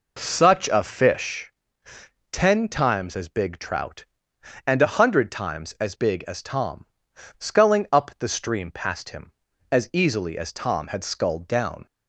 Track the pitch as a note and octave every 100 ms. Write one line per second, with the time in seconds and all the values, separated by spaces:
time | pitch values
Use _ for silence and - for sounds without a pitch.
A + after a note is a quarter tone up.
0 | _ - - - E3+ F#3+ - G#2+ F#2+ -
1 | B2+ - - - - _ _ _ - -
2 | - _ _ - F#3 G#3 A3+ - C3+ G2+
3 | F#2 F#2+ E2 G#2+ F#2+ E2+ - D#2+ C#2+ -
4 | - _ _ _ - - - C3 C#3+ -
5 | B3 F#3 G#2+ - F#2 D#2 D#2 - G#2+ -
6 | A#2 F#2 - F2 - C3+ G#2+ C#2 - _
7 | _ - - _ - - G#3+ G#3 G3+ C#3+
8 | - - A#2 - - A2 F2 - F#2+ F2+
9 | - D2+ - _ _ _ _ C3 - F3
10 | E3+ G#2+ F2 E2+ F2 - B2 F2 D#2 G2+
11 | - - F#2+ D#2+ E2+ A#2+ G#2+ D#2 - _